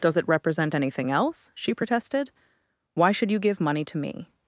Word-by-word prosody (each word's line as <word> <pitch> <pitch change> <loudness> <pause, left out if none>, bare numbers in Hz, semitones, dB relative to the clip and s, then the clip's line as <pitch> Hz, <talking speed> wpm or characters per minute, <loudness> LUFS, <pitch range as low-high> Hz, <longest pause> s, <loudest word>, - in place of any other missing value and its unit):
"Does 165 -1 +3
it 170 - +2
represent 160 -1 +2
anything 135 -2 -1
else?" 285 - 0
she - - -2
protested. 240 +4 -1 0.6
"Why 175 +3 +6
should 210 +1 +1
you 215 - +2
give 205 -1 +1
money 150 -2 +1
to 150 - -8
me?" 145 - -7
165 Hz, 190 wpm, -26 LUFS, 150-215 Hz, 0.6 s, Why